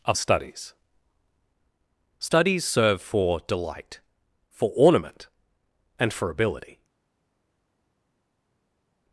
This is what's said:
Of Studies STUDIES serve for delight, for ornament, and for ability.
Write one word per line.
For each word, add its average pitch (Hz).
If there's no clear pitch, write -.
Of 110
Studies -
STUDIES 175
serve 107
for 87
delight, 82
for 107
ornament, 123
and 113
for 98
ability. -